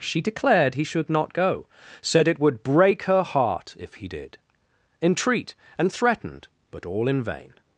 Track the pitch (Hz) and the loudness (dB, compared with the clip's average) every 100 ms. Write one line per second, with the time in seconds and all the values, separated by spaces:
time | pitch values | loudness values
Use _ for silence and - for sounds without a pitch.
0 | - 160 214 214 269 196 135 131 156 165 | -4 -4 -4 -2 2 4 4 0 -4 -4
1 | 156 160 - - 185 92 - _ - - | -2 -2 -2 -2 -2 -2 -10 _ -20 -12
2 | - 165 160 160 147 117 131 147 196 196 | 2 4 4 4 2 2 2 4 4 2
3 | - 190 - 143 113 87 - - 87 - | 0 0 0 0 0 -2 -8 -18 -18 -14
4 | 95 82 67 - _ _ _ _ _ _ | -12 -12 -12 -20 _ _ _ _ _ _
5 | 170 175 - 226 - - - - 185 - | 0 2 0 -2 -4 -18 -16 -2 -2 0
6 | 240 220 90 69 - _ _ 80 87 98 | -2 -2 -8 -14 -20 _ _ -14 -6 -2
7 | 123 139 110 71 67 _ _ | 0 -2 -4 -8 -14 _ _